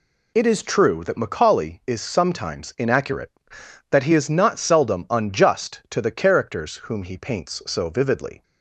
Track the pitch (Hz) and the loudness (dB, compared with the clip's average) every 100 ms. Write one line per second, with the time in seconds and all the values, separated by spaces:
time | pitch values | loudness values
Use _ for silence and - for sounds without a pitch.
0 | _ _ _ 220 233 220 - - 151 82 | _ _ _ 0 2 0 0 2 4 2
1 | 85 - - - 226 139 80 87 - 117 | -6 -6 -6 2 4 4 0 -8 -6 -6
2 | - - 180 175 87 71 - - 117 127 | -2 0 0 -2 -6 -8 -12 -4 0 0
3 | - 69 - _ _ - - - _ 143 | 0 -8 -8 _ _ -20 -20 -20 _ 2
4 | 131 160 139 156 214 165 - 160 120 92 | 4 2 2 2 2 0 2 4 4 -2
5 | 87 117 107 98 160 - - - _ - | -2 -2 -2 4 4 4 -8 -16 _ -4
6 | 110 - 190 170 117 87 78 - - 107 | -4 0 2 2 0 -8 -8 -12 -8 -8
7 | 90 92 - 107 - - - - 85 87 | -8 -10 -6 -8 -8 -12 -8 -4 -2 -2
8 | 135 120 - - _ _ | 0 -2 -4 -14 _ _